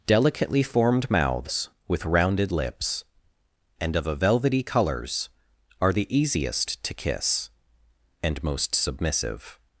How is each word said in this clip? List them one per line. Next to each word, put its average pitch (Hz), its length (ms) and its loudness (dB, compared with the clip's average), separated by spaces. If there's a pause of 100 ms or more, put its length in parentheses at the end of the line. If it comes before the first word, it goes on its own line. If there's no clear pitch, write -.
Delicately 135 580 4
formed 123 460 2
mouths 65 600 0 (180)
with 85 180 -2
rounded 92 460 2
lips - 520 -4 (800)
and 80 140 -2
of 80 100 0
a 78 100 -2
velvety 120 460 2
colors 78 680 -2 (520)
are 92 100 4
the 98 240 -2
easiest 139 680 -2
to - 100 -8
kiss, - 560 -4 (720)
and 73 220 -2
most 71 320 -2
submissive. 65 840 -4 (240)